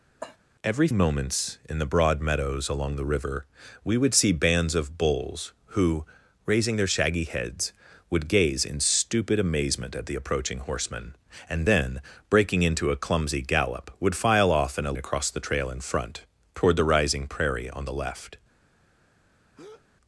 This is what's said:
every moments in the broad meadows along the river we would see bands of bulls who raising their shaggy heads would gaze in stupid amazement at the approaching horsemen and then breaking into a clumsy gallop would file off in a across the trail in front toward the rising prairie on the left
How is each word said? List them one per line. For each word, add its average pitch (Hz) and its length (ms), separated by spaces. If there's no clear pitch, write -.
every 131 260
moments 76 680
in 78 120
the 78 60
broad 80 360
meadows 69 480
along 71 260
the 69 80
river 69 420
we 110 140
would 131 160
see 104 180
bands 82 420
of 80 240
bulls 69 540
who 80 340
raising 110 320
their 98 100
shaggy 82 380
heads - 480
would 76 200
gaze 76 340
in 73 160
stupid - 580
amazement 71 580
at 64 100
the 71 100
approaching 67 440
horsemen 64 540
and 80 180
then 65 360
breaking 101 320
into 80 300
a 69 40
clumsy 76 460
gallop 65 480
would 92 160
file 104 360
off 71 260
in 73 80
a 69 120
across 69 320
the - 120
trail 69 280
in 64 120
front - 440
toward 87 200
the 82 100
rising 73 420
prairie 67 420
on 71 160
the 65 80
left - 460